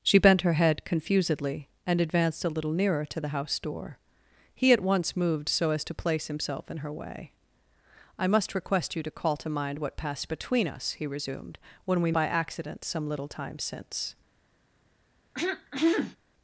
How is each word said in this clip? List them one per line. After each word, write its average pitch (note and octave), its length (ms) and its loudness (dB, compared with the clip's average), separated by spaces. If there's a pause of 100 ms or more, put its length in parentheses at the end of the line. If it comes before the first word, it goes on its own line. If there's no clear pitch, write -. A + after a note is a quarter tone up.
She - 140 6
bent F#3+ 240 8
her E3+ 120 2
head D#3 300 4
confusedly, D#3+ 840 0 (180)
and F3 160 2
advanced E3 440 0
a F3 40 2
little D#3 220 -2
nearer E3 340 0
to D#3 160 -6
the D3+ 80 -4
house C#3+ 300 -4
door. - 380 -8 (560)
He C4 180 4
at A#3+ 100 8
once F#3 360 0
moved E3 320 0
so D#3+ 220 0
as D3+ 140 -2
to - 80 -8
place D#3+ 340 -2
himself D3 440 -6
in D#3+ 60 -6
her D3 140 -8
way. - 400 -10 (880)
"I F3+ 100 0
must G3+ 280 2
request - 400 -2
you D#3+ 80 -4
to D#3 80 -6
call D3+ 260 0
to - 120 -8
mind C#3+ 280 -4
what D3+ 200 -4
passed C#3+ 300 -6
between G3+ 400 0
us," - 260 -6
he - 120 -6
resumed, D3 540 -8 (260)
"when F3+ 160 4
we E3+ 100 4
by D#3+ 140 2
accident - 580 -4
some D3+ 240 -4
little D3 200 -4
time - 320 -8
since." - 560 -8 (2250)